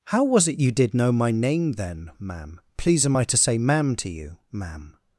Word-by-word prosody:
"How 230 +6 0
was 235 -10 +3
it 155 -1 -5
you 130 -3 +1
did 125 0 0
know 125 0 +1
my 120 -1 0
name, 140 +7 -2
then, 85 -6 -11
ma'am? 85 -4 -14 0.2
Please 170 -4 +2
am 135 -1 +1
I 130 - +1
to 125 - 0
say 115 0 +4
ma'am 140 +1 0
to 95 - -6
you, 80 0 -15
ma'am?" 80 -6 -13
120 Hz, 220 wpm, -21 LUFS, 90-140 Hz, 0.2 s, say